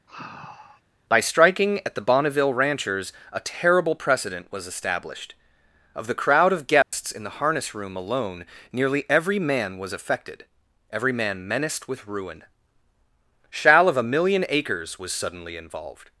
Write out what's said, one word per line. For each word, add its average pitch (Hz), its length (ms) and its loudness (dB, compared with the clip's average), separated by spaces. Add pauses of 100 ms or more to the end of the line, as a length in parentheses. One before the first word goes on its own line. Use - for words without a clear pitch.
(1080)
By 113 140 6
striking 190 640 4
at - 80 -6
the 110 80 -6
Bonneville 139 500 2
ranchers 117 640 -2 (180)
a 95 80 -6
terrible 175 560 2
precedent 95 560 -2
was 95 140 -8
established. 87 680 -6 (640)
Of 110 100 -8
the 117 80 -4
crowd 160 380 4
of 156 160 -6
guests - 440 2
in 110 120 -12
the 98 140 -12
harness 151 360 -2
room 98 220 -8
alone, 95 480 -4 (280)
nearly 135 360 0
every 165 320 2
man 120 380 -2
was 95 160 -6
affected, - 500 -6 (460)
every 123 240 -2
man 98 340 -4
menaced 139 400 -4
with 127 200 -10
ruin. 92 360 -8 (1040)
Shall 160 380 6
of 151 80 2
a 123 80 2
million 175 460 0
acres 101 500 -4
was 90 140 -8
suddenly 85 440 -8
involved. 80 540 -14 (100)